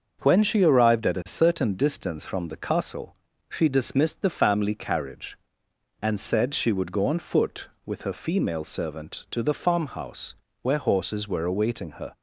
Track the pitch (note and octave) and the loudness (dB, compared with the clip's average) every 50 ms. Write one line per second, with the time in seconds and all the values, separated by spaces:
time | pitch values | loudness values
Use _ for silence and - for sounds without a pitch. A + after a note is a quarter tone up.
0 | _ _ _ _ - C#3 D#3+ G#3 G#3+ - - G#3+ F#3+ E3 C3+ B2+ A#2+ A#2 A#2 A2+ | _ _ _ _ 4 4 6 6 4 4 2 4 4 6 6 6 6 6 4 4
1 | A2 F#2+ F2 F#2 F2 - - - E3 E3+ E3+ - D3 A2 F#2+ G2 C3+ D3+ - - | 2 0 0 0 -4 -4 0 2 2 2 4 2 -2 -2 0 0 0 0 0 -2
2 | - F#2 E2 D#2 - - - F#2+ F2 D#2+ D#2 - - - D#3+ F3 - - - D#2 | -4 -6 -6 -6 -8 -6 -4 -4 -4 -4 -8 -10 -4 -2 -2 -2 -2 -4 -8 -8
3 | B1 - _ _ _ _ _ _ _ _ - - E3 D3 B2+ C3+ B2 - - C3+ | -10 -10 _ _ _ _ _ _ _ _ -2 0 2 4 4 2 0 2 2 2
4 | D3+ D#3+ - _ - F#3 - - B2 G#2+ G2+ G#2 G#2 G2+ - _ - - F2 D#2+ | 2 2 0 _ -2 -2 2 4 4 4 4 2 2 0 -2 _ -2 -2 -2 -2
5 | D2 C2+ C2+ - - - - _ _ _ _ _ _ _ _ _ _ _ _ _ | -2 -6 -10 -12 -14 -14 -14 _ _ _ _ _ _ _ _ _ _ _ _ _
6 | - A2 G#2+ G2 - - - A2 A#2 C#3 - - - A#2+ G2+ F#2+ F#2 F2 F#2 G2+ | -2 -2 -2 -2 -2 0 2 2 2 0 -2 -2 0 0 0 0 -2 -2 0 0
7 | G2 A#2+ D#3 E3+ - - - D#3 A2+ - _ - - - _ _ _ - G2+ - | 0 0 0 -4 -4 0 2 2 2 2 _ -12 -16 -16 _ _ _ -8 -8 -6
8 | - G#2 F#2 - - - F3+ G3 C#3+ F#2 D#2+ D#2+ D#2 - - - E2+ D#2+ D2 D2+ | -4 -8 -8 -4 -4 -2 0 0 0 0 -2 -4 -4 -6 -4 -4 -4 -4 -6 -8
9 | D#2 E2+ - - - _ - A#2+ A#2 D3 C#3+ - - F3+ F3 E3+ D#3+ B2 - E2 | -10 -10 -12 -12 -10 _ -4 -2 -2 -2 -2 0 0 0 2 2 -2 -4 -6 -8
10 | C#2+ B1 - - - - - _ _ _ _ _ _ B2 C#3+ D3 - A#2+ G2+ F#2+ | -8 -8 -10 -12 -12 -12 -14 _ _ _ _ _ _ 0 0 2 2 2 2 2
11 | F#2 - A2 G#2 G#2 G#2 F#2+ E2 D#2+ F2+ F#2 G2+ G#2+ A#2 A#2 - G2+ D#2 C#2+ - | 0 -2 -6 -6 -4 -4 -4 -2 -2 -2 0 0 0 -2 -2 -4 -10 -10 -10 -10
12 | - - - _ | -12 -12 -10 _